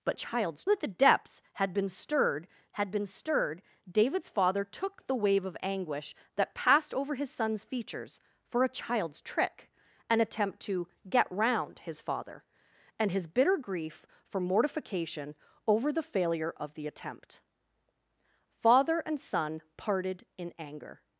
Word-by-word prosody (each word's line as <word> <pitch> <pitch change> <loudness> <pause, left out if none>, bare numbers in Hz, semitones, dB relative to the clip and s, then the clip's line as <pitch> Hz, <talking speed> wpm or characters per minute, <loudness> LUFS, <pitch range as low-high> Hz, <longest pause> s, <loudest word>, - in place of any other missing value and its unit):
But - - -1
child's - - -2
that 415 -1 +4
the - - -2
depths 260 +8 +5
had 195 -2 0
been 195 0 0
stirred 180 - +1 0.3
had 205 -2 -1
been 205 0 -1
stirred, 190 - -1 0.3
David's 240 - +3
father 195 0 +3
took 390 - -7
the 265 - +1
wave 195 -4 +3
of 185 -3 -6
anguish 155 -7 -4 0.2
that - - 0
passed 300 +1 +5
over 280 +2 -1
his 275 0 -3
son's 220 -2 -1
features 245 -4 -7 0.3
for 245 +1 +2
a 260 - +3
child's 220 - -2
trick, - - -2 0.4
an 230 0 +5
attempt 205 -3 0
to 180 -4 -2 0.2
"get 245 -1 +4
round" 220 +6 +1
his - - -7
father, - - -6 0.5
and 215 -3 +2
his 185 -2 -1
bitter 260 - +4
grief 180 - -6 0.2
for 195 - -4
mortification 180 - -1 0.3
over 225 +7 +4
the 325 +2 -1
failure 165 - 0
of 150 0 -8
the 150 -1 -6
attempt. 150 - -10 1.1
Father 270 +8 +6
and 310 -2 -1
son 160 -8 -2 0.2
parted 185 -3 -2
in 175 -1 -8
anger. 150 -1 -11
200 Hz, 150 wpm, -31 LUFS, 175-250 Hz, 1.1 s, Father